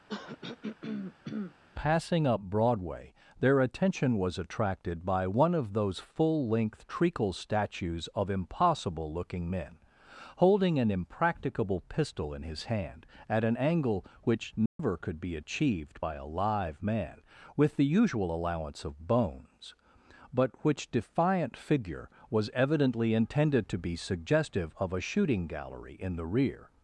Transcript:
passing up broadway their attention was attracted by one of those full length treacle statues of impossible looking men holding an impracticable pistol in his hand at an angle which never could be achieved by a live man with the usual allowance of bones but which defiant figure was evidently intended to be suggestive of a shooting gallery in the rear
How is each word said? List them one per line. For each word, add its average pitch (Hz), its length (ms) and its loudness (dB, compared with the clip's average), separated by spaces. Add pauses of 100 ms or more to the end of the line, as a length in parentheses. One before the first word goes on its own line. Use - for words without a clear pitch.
(1800)
passing 160 480 2
up 113 160 2
broadway 92 720 0 (260)
their 135 200 6
attention 131 580 2
was 92 220 0
attracted 90 680 -4
by 92 220 2
one 135 260 4
of 120 200 -2
those 104 260 0
full 160 500 0
length 110 380 0
treacle 127 460 0
statues 85 840 -4
of 101 160 0
impossible 92 840 0
looking 85 400 -4
men 92 280 -6 (580)
holding 185 420 4
an 117 100 4
impracticable 101 920 -2
pistol - 520 -4
in 71 100 -10
his 80 200 -8
hand 85 420 -4 (240)
at 110 140 2
an 113 140 2
angle 131 500 0 (200)
which 117 300 0
never 110 440 0
could 80 200 -6
be 85 160 -6
achieved 82 680 -2
by 78 160 -4
a 69 100 -10
live 90 560 -2
man 101 400 -2 (340)
with 147 200 2
the 143 100 4
usual 139 480 2
allowance 85 500 -4
of 78 220 -10
bones 87 720 -2 (580)
but 127 160 2 (140)
which - 260 0
defiant 165 680 0
figure 87 540 -2 (220)
was 110 200 2
evidently 127 640 2
intended 131 540 4
to 107 100 -2
be 85 180 -4
suggestive 90 840 -2
of 90 140 -2
a 92 80 -2
shooting 123 460 0
gallery 65 540 -10
in 92 160 -4
the 82 100 -6
rear 113 460 0 (120)